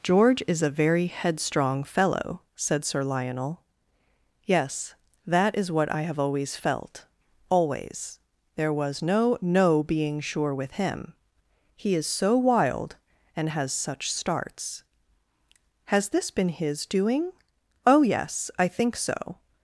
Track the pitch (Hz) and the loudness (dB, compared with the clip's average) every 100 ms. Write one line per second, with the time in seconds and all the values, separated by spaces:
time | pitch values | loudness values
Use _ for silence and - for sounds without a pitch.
0 | - 185 233 262 - 165 151 147 156 170 | 4 6 6 4 0 0 0 2 2 2
1 | 175 - 180 160 - 156 135 135 143 - | 0 -2 -4 -2 -2 0 0 -2 -2 0
2 | 190 - - 180 _ - - 147 - 143 | 2 0 -4 -10 _ -8 -2 -2 0 -2
3 | 135 131 127 127 135 175 _ _ _ _ | -2 -2 -4 -6 -6 -8 _ _ _ _
4 | _ _ _ _ - 180 139 - - - | _ _ _ _ 0 0 0 -8 -12 -16
5 | _ _ - 175 208 - 180 160 151 156 | _ _ 0 2 2 0 -2 0 0 0
6 | 165 147 139 139 139 - 160 131 - - | -2 -2 0 -2 -4 -4 -2 -2 -6 -20
7 | _ _ _ _ _ 185 160 135 - - | _ _ _ _ _ 2 2 -4 -8 -12
8 | - - _ _ _ - 156 147 143 143 | -14 -16 _ _ _ -4 -2 -2 -4 -4
9 | 160 208 240 240 180 180 185 151 151 160 | 0 2 2 0 2 4 6 4 2 -2
10 | 151 147 143 165 147 135 135 - 185 - | -2 -4 -6 -4 -2 -4 -6 -4 -4 -4
11 | - _ _ _ _ _ _ _ 208 175 | -12 _ _ _ _ _ _ _ -2 0
12 | 151 - 190 254 254 233 139 - - - | -2 0 2 4 4 4 2 0 -8 -14
13 | _ _ _ - 160 156 135 - - 135 | _ _ _ -6 -4 -2 -4 -4 -6 -6
14 | - - - 156 - - - - _ _ | -6 -4 -2 -4 -4 -10 -12 -12 _ _
15 | _ _ _ _ _ _ _ _ - 202 | _ _ _ _ _ _ _ _ 0 0
16 | 196 339 - - 180 151 156 147 - 190 | 2 -2 -2 -2 -2 -2 -4 -4 -2 0
17 | 208 269 359 - _ _ _ _ - 294 | 2 0 -2 -8 _ _ _ _ 6 6
18 | 254 147 - - - - 180 - 240 - | 6 2 -2 -8 -8 0 0 2 -2 -2
19 | - - - 175 _ _ | -4 -4 -8 -12 _ _